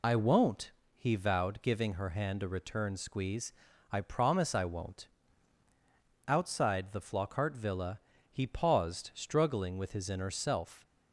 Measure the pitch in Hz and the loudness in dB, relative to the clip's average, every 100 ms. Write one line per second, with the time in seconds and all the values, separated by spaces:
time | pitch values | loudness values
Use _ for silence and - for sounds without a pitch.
0 | 120 117 110 190 214 98 - _ _ _ | 4 4 6 6 6 0 -12 _ _ _
1 | 123 107 101 92 92 107 123 110 110 90 | 0 2 4 2 2 0 -2 0 0 -2
2 | 95 90 98 98 95 92 - 110 104 95 | -4 -2 -2 -2 -2 -4 -4 -4 -2 -4
3 | - 101 95 110 - - - _ _ 101 | -6 -4 -2 -4 -6 -14 -20 _ _ -6
4 | 95 - 123 185 170 107 90 85 85 - | -4 0 2 2 0 0 -2 -4 -8 -12
5 | - _ _ _ _ _ _ _ _ _ | -20 _ _ _ _ _ _ _ _ _
6 | _ _ - 151 185 - 120 95 95 101 | _ _ 0 0 2 0 2 2 -2 -8
7 | - 101 98 - 151 135 107 92 90 104 | -2 -2 0 -2 -2 -2 -2 -2 -4 -6
8 | _ _ _ - 131 - 170 135 85 87 | _ _ _ -4 -4 0 4 4 2 -6
9 | - - - 151 156 117 90 92 95 104 | -12 -14 0 2 2 0 -4 -4 -4 -6
10 | 95 95 95 - - 110 82 - _ _ | -4 -4 -4 -4 -2 -2 -4 -16 _ _
11 | _ | _